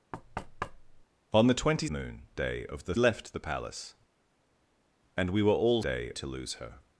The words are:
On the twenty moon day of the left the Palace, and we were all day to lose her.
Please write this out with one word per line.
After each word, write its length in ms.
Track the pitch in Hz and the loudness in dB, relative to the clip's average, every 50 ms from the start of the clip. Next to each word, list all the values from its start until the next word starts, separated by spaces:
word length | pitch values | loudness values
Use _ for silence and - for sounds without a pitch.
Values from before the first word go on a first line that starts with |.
| _ _ - - - - - - - - - - - - - - - - - - - _ _ _ _ _ | _ _ -16 -16 -14 -12 -12 -12 -12 -12 -10 -10 -10 -10 -10 -18 -20 -20 -20 -20 -20 _ _ _ _ _
On 140 | - 107 117 | 6 6 8
the 80 | 127 123 | 8 4
twenty 320 | - - 151 156 151 160 151 | 4 2 2 0 0 -2 -4
moon 320 | 76 69 65 60 58 57 - - _ | -6 -6 -6 -8 -10 -14 -18 -14 _
day 260 | - 71 64 62 60 60 - | -4 -2 -2 -2 -4 -6 -10
of 160 | - 71 - | -12 -10 -6
the 80 | - 87 | -2 0
left 380 | 113 123 117 113 - - - | 4 4 4 2 0 -12 -10
the 80 | - - | -12 -10
Palace, 540 | - 85 69 64 60 - - - - - - _ _ _ _ _ _ _ _ _ _ _ _ _ _ _ _ _ _ _ _ _ _ _ _ | -6 -6 -6 -6 -6 -10 -12 -12 -16 -16 -20 _ _ _ _ _ _ _ _ _ _ _ _ _ _ _ _ _ _ _ _ _ _ _ _
and 140 | - 92 90 | -2 -2 0
we 120 | 90 107 | 2 4
were 80 | 104 104 | 4 4
all 320 | 101 71 104 120 120 113 101 | 4 4 4 4 4 2 2
day 260 | 69 64 62 60 60 | 0 -2 -2 -4 -6
to 160 | - - - | -10 -10 -10
lose 280 | 69 64 65 64 62 - | -8 -8 -8 -8 -10 -10
her. 260 | - 62 57 - - _ _ _ | -12 -12 -16 -16 -20 _ _ _